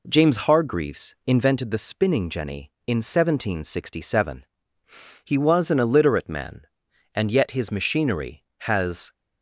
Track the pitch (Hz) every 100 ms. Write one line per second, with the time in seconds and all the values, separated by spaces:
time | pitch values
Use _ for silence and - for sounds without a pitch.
0 | - 147 160 113 - 156 151 87 73 -
1 | - - - 127 135 135 117 104 - -
2 | 190 143 85 85 73 71 71 _ - 117
3 | 113 170 165 147 107 85 78 90 - 82
4 | - 110 78 65 _ _ _ _ _ -
5 | - - - 139 147 175 160 147 120 139
6 | 151 104 - 76 64 - _ _ _ _
7 | _ - 110 120 - 131 117 101 - 156
8 | 147 85 64 65 _ _ - 104 90 85
9 | - _ _ _